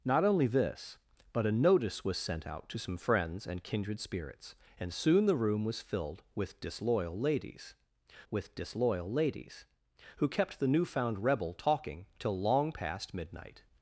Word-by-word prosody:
Not 130 Hz, +6 st, +4 dB
only 195 Hz, -9 st, +5 dB
this, 130 Hz, -, 0 dB, 0.4 s
but 115 Hz, -2 st, +1 dB
a 105 Hz, -, +3 dB
notice 120 Hz, -, +5 dB
was -, -, -1 dB
sent 80 Hz, -1 st, -4 dB
out -, -, -9 dB
to -, -, -5 dB
some 90 Hz, -, -5 dB
friends 95 Hz, -3 st, +1 dB
and 90 Hz, 0 st, -7 dB
kindred 105 Hz, +1 st, -4 dB
spirits 80 Hz, -10 st, -8 dB, 0.2 s
and 90 Hz, -, -5 dB
soon 175 Hz, -, +5 dB
the 195 Hz, -, +6 dB
room 105 Hz, -4 st, +1 dB
was 110 Hz, +1 st, -2 dB
filled -, -, -5 dB
with -, -, -5 dB
disloyal 100 Hz, -6 st, -1 dB
ladies 135 Hz, -, -2 dB, 0.5 s
with -, -, -5 dB
disloyal 105 Hz, -6 st, -1 dB
ladies, 145 Hz, -, -2 dB, 0.5 s
who 150 Hz, -, +3 dB
kept 200 Hz, +5 st, -1 dB
the 135 Hz, -, +2 dB
new 160 Hz, +6 st, +4 dB
found 120 Hz, -, -2 dB
Rebel 130 Hz, -11 st, +2 dB
talking 95 Hz, -, -1 dB
till 105 Hz, -5 st, -2 dB
long 135 Hz, +10 st, +3 dB
past -, -, -6 dB
midnight. -, -, -10 dB
115 Hz, 165 wpm, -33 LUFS, 95-140 Hz, 0.5 s, the